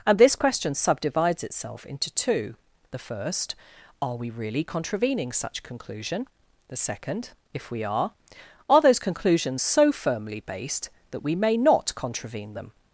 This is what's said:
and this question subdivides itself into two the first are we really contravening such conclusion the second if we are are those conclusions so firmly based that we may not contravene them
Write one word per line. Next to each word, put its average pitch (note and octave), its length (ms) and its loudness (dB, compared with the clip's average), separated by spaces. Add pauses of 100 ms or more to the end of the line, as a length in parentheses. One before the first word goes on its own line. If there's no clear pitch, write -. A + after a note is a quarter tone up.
and G#3 120 4
this B3 180 10
question A3+ 400 0
subdivides D#3+ 680 0
itself - 420 -10
into - 260 -6
two A2+ 440 -2 (360)
the B2+ 60 -8
first A#2+ 580 -6 (460)
are B2 140 -4
we A#2+ 140 -4
really A2+ 340 -4
contravening F#3+ 680 -2
such - 320 -6
conclusion A#2+ 640 -8 (440)
the C3 60 -12
second C#3+ 540 -6 (220)
if - 160 -8
we A2+ 140 -4
are A2 280 -2 (580)
are D4 120 8
those C4 160 6
conclusions E3 640 0
so - 320 4
firmly G#2+ 540 -2
based G2 420 -8 (220)
that - 140 -8
we D3+ 120 0
may A3 220 2
not C4+ 380 4
contravene A2 580 -8
them G2+ 180 -12 (220)